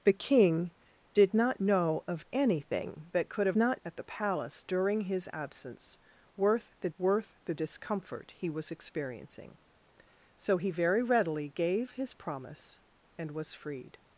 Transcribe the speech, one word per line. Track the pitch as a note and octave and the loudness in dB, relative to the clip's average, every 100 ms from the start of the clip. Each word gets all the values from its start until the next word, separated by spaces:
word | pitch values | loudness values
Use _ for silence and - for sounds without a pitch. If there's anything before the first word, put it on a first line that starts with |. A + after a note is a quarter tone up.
The | - | 4
King | G3 - C#4 F#3 E3 F3 _ _ _ _ | 2 4 6 8 4 -2 _ _ _ _
did | - F#3+ | 4 6
not | G#3+ A#3+ - | 6 2 2
know | G3 G3 E3+ D#3 - | 2 4 2 0 -4
of | E3+ - | -8 -4
anything | C4 C4+ D#3 - F#2 - - D#3+ | 0 2 2 0 -4 -4 -10 -4
that | F3+ - | -2 -2
could | - F#3+ | 0 2
have | |
not | G3 A#3+ - | 4 2 0
at | E3+ - | -6 -10
the | |
palace | - - G#3 F3 B2+ - | -12 -4 -2 -2 -4 -10
during | - F#3 F#3+ G#3+ | -4 0 2 0
his | F#3+ F#3+ F3+ | 0 -4 -4
absence | D#3 C#3+ - B2+ A#2 - - _ _ _ - | -8 -8 -10 -12 -14 -16 -18 _ _ _ 0
worth | G3+ A3+ - _ | 2 2 -2 _
the | F3+ D#3+ | -6 0
worth | F#3 G#3 G#3 _ | 2 2 -2 _
the | - | -6
discomfort | D#3 D#3 - - G3+ - B2+ - - | -4 -4 -6 -4 -4 -4 -12 -12 -6
he | F3 | -6
was | D3+ D#3 | -4 -8
experiencing; | D#3+ - D#3+ C3+ A2+ C2+ - - - _ _ _ _ _ _ _ _ | -10 -6 -6 -6 -8 -14 -16 -18 -20 _ _ _ _ _ _ _ _
so | - F#3 | 0 2
he | F#3+ | 2
very | E3 E3+ G#3 | 0 2 2
readily | B3 A#3+ E3 D3+ D3 | 4 2 2 -2 -4
gave | D#3+ E3+ G3 B3+ | -2 0 0 -2
his | - C4 | -6 -8
promise, | - - C#3 A#2+ D3 - - _ _ _ - | -8 -8 -8 -10 -14 -18 -20 _ _ _ -10
and | D#3 | -8
was | D3+ D#3 | -8 -10
freed. | - D3+ C#3 - - _ | -10 -10 -10 -12 -20 _